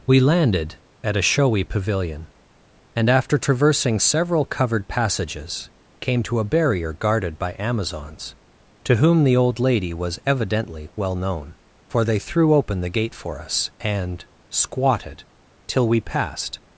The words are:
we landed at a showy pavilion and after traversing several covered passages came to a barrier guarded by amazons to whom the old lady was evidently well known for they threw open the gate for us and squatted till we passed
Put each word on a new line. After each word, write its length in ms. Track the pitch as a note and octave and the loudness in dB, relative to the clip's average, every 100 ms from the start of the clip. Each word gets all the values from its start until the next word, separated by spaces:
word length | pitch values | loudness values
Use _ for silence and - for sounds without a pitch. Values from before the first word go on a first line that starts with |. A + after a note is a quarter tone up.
we 140 | - C3 | 4 4
landed 580 | C3 F3 C#3+ F#2 D#2 - _ _ | 6 4 4 2 -2 -10 _ _
at 120 | A2 | -2
a 60 | G2+ | 0
showy 420 | - - C3+ G#2+ | 0 2 2 2
pavilion 640 | F2+ G#2+ F#2+ G2 F2 D2+ D#2+ _ _ _ _ _ _ | 0 -2 -2 -2 -4 -6 -14 _ _ _ _ _ _
and 140 | A#2 A2+ | 0 2
after 280 | C3 - D3 | 2 2 0
traversing 640 | - B2+ D3 D3 C3 G#2+ | 0 2 2 2 0 2
several 460 | - D#3 F3 E3+ | 0 0 0 0
covered 420 | C#3 - B2 A2 - | -2 -2 0 0 -2
passages 840 | - A2 - E2+ D#2 D#2 - - _ _ _ | -2 -2 -2 -6 -8 -10 -12 -12 _ _ _
came 240 | - B2 | -2 -2
to 160 | A2 A#2+ | 0 -2
a 40 | |
barrier 480 | G#2 D#3+ D#3 F#2+ D#2+ | 0 0 2 0 -4
guarded 460 | D#2 G#2+ A2 F2+ D#2 | -2 0 0 -2 -4
by 180 | F2+ F2+ | -6 -4
amazons 760 | G#2+ A#2 F2 D#2 D2+ - - - _ _ _ _ | -4 -2 -4 -8 -12 -14 -16 -18 _ _ _ _
to 120 | - | 0
whom 280 | A2+ D#3 E3+ | 4 6 6
the 140 | C#3 B2+ | 6 4
old 220 | B2 A#2 | 4 2
lady 340 | B2+ A#2+ F2+ | 2 2 0
was 260 | E2+ F2+ F2 | -4 -4 -4
evidently 640 | - C3+ G#2 G#2+ F#2+ D#2+ D2+ | -2 -2 0 -2 -2 -10 -12
well 200 | - F#2+ | -6 -4
known 400 | F2+ F#2+ E2+ D2 - _ _ _ | -2 -2 -4 -8 -18 _ _ _
for 160 | A#2+ | -2
they 140 | A2 G#2+ | 0 -2
threw 340 | - E3+ D#3+ | -2 2 4
open 280 | D3+ - F#2+ | 4 2 -2
the 80 | F2 | -2
gate 240 | A2 A2+ | -2 -4
for 260 | - F2 D2 | -6 -10 -8
us 320 | E2+ - - _ | -6 -6 -6 _
and 440 | G#2+ G2+ F2+ F2 - _ _ | -4 -2 -4 -6 -12 _ _
squatted 760 | - - - C3 A2+ D#2 D2+ - _ _ _ - | -6 -4 0 2 2 -4 -16 -20 _ _ _ -4
till 200 | C3 A#2 | 0 2
we 120 | A#2 | 2
passed 600 | - D3+ F2+ C2+ - - _ | 0 -4 -4 -6 -10 -12 _